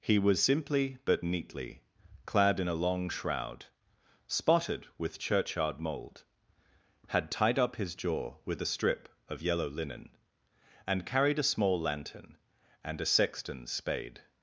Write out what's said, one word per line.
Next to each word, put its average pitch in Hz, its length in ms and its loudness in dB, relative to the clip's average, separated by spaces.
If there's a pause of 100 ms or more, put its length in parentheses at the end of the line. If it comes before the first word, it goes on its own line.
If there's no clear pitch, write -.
He 107 140 6
was 98 260 4
simply 139 640 0
but 113 200 2
neatly 82 580 -4 (460)
clad 98 340 4
in 90 80 0
a 87 60 0
long 90 340 0
shroud, 64 580 -4 (600)
spotted - 600 2 (120)
with 80 200 -4
churchyard 80 640 0
mould, 71 440 -6 (840)
had 82 220 0
tied 120 280 2
up 127 180 2
his 92 180 -4
jaw 71 400 -2 (100)
with 87 160 -2
a 85 60 -2
strip - 420 0 (200)
of 76 160 -8
yellow 85 280 0
linen, 71 400 -6 (760)
and 95 180 -2
carried 139 320 2
a - 60 -2
small 95 360 2
lantern 78 580 -6 (460)
and 78 160 -4
a 80 60 -2
sexton's 71 680 -2
spade. 62 520 -6 (180)